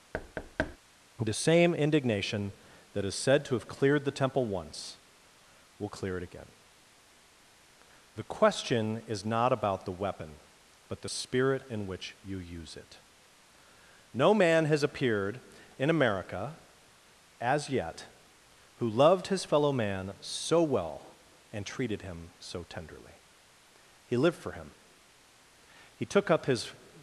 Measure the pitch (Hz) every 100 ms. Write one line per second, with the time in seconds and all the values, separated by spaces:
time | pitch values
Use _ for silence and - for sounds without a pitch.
0 | _ - - - - - - - - -
1 | - - 113 104 - 170 170 147 147 151
2 | 127 104 - 107 101 - - - - 101
3 | 98 - - 147 143 117 - - 139 147
4 | 139 - 135 139 120 95 76 - - -
5 | - - - - - - - - 101 -
6 | 98 90 87 76 - - - - - -
7 | - - - - - - - - - -
8 | - 113 - - 220 - - 120 110 113
9 | - 104 107 113 123 123 107 92 - 90
10 | 98 - 78 73 - - - - - 101
11 | 98 - - 127 135 131 131 107 98 90
12 | - - 98 95 87 85 80 - - -
13 | - - - - - - - - - -
14 | - 110 156 214 170 165 156 151 143 -
15 | 131 107 98 123 - - - - 139 165
16 | 127 98 - 92 120 160 - - - -
17 | - - - - 117 147 143 123 82 -
18 | - - - - - - - - 120 107
19 | 151 190 - 190 - 151 147 135 104 95
20 | 95 95 - - - 165 160 117 80 69
21 | - - - - - 107 98 - 123 101
22 | 92 85 85 - - 92 82 - 78 -
23 | - - - - - - - - - -
24 | - 120 165 165 95 85 76 - - -
25 | - - - - - - - - - -
26 | 120 202 196 160 - 120 - - - -